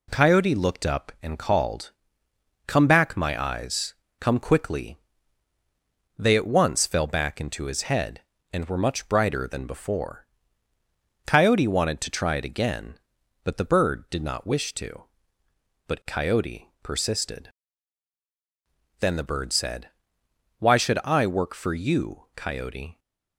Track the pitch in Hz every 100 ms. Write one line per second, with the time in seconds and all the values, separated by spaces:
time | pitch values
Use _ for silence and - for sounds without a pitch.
0 | - - 147 185 190 113 90 - 82 69
1 | - - 80 78 - 98 62 57 - _
2 | _ _ _ _ _ _ - 147 143 160
3 | 160 - 78 62 67 60 64 - - _
4 | _ _ - 120 - 156 - 73 57 -
5 | _ _ _ _ _ _ _ _ _ _
6 | _ - 113 107 - 151 143 - - 85
7 | 76 80 73 - 76 - 69 67 - 131
8 | 60 58 _ _ _ 90 82 92 113 -
9 | - 104 107 69 65 67 65 - - 98
10 | 50 50 _ _ _ _ _ _ _ _
11 | _ _ - 151 190 233 117 92 80 76
12 | - - 87 76 71 - 113 60 55 -
13 | _ _ _ _ - - 90 180 113 62
14 | - 85 76 62 - - - - - -
15 | - _ _ _ _ _ _ _ - 78
16 | - - 76 113 73 57 - _ - 71
17 | - 110 - - - _ _ _ _ _
18 | _ _ _ _ _ _ _ _ _ _
19 | 95 82 71 71 64 - 64 60 - _
20 | _ _ _ _ _ _ 110 120 - 107
21 | - 156 104 90 87 - 92 82 110 165
22 | 58 - _ - - 67 64 65 73 -
23 | _ _ _